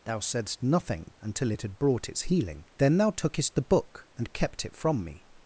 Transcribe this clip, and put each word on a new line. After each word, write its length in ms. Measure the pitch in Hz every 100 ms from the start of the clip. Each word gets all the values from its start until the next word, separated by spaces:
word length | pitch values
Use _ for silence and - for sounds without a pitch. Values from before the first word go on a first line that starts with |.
Thou 140 | 110 110
saidst 440 | - 120 104 -
nothing 500 | 123 170 - 87 80 -
until 320 | 107 - 113
it 120 | 104
had 160 | 104 95
brought 300 | 143 120 -
its 140 | -
healing, 460 | - 175 95 73 - -
then 200 | 139 170
thou 140 | 214
tookest 440 | - 156 - -
the 60 | -
book 480 | - 180 - - - -
and 160 | 117
kept 320 | - 165 -
it 100 | -
from 280 | - 160 139
me. 240 | 82 71 - -